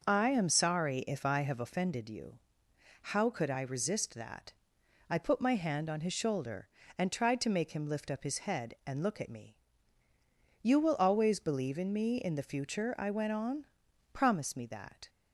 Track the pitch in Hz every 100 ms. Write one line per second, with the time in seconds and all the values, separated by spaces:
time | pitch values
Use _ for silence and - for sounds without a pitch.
0 | - 202 233 269 180 - 175 175 156 131
1 | - 143 139 143 143 123 120 - 180 127
2 | 110 104 71 113 _ _ _ _ - -
3 | - 202 226 - 147 131 131 127 147 208
4 | - - 113 - - _ _ _ _ _
5 | - 170 - 269 254 240 165 147 160 156
6 | 175 - 226 202 117 98 - _ - -
7 | 185 - 233 247 233 185 156 160 147 147
8 | - 139 143 - - 160 117 - - 135
9 | 190 - - 113 107 _ _ _ _ _
10 | _ _ _ _ _ _ 220 285 320 -
11 | 185 208 220 196 - 135 131 143 190 208
12 | 220 240 180 147 - 143 143 - 233 -
13 | 202 208 214 214 226 294 - _ _ _
14 | _ - 262 185 135 - 120 107 - -
15 | - _ _